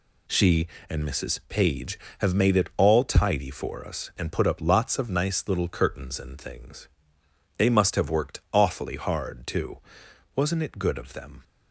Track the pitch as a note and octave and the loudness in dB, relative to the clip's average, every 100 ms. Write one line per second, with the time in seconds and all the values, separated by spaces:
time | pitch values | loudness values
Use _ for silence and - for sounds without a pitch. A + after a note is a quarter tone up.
0 | _ _ _ - G2 E2 E2 - - D#2+ | _ _ _ 2 4 4 0 -8 -8 -4
1 | D2+ C2+ - - _ - F2+ B1+ B1+ - | -4 -4 -6 -8 _ 0 0 0 -8 -12
2 | - - F#2+ F#2 G2 F#2 - - G2+ A2+ | -14 -2 0 4 4 4 0 4 6 6
3 | B2+ - G#2 D2 C2+ C2+ - - - - | 4 4 4 -2 -6 -8 -8 -8 -10 -12
4 | - - E2 - F#2+ D#2 D#2+ G2 A#2+ - | -12 -8 -4 0 0 2 2 2 2 -4
5 | A#2+ F2+ F#2+ - - F2+ E2+ - - - | -2 -2 -2 -4 -2 -2 -2 0 0 0
6 | C2 C2 B1+ C2 B1+ A#1+ A1+ - - _ | -10 -10 -10 -12 -12 -14 -16 -18 -20 _
7 | _ _ _ _ _ - A#2 A2+ G2+ - | _ _ _ _ _ 0 4 6 4 2
8 | D#2+ D#2 D2 - _ G#2 G2 - C#2+ B1+ | 0 -2 -2 -12 _ 4 4 2 -8 -4
9 | - D#2+ B1+ B1 B1 F2 C2+ - - - | -2 -2 -4 -10 -6 -4 -4 -12 -18 -20
10 | - - _ - D3 E3 D#3+ G#2 F#2 C2 | -20 -20 _ -2 0 -2 -4 -2 -2 -2
11 | B1 - - C#2 _ _ _ | -10 -14 -14 -18 _ _ _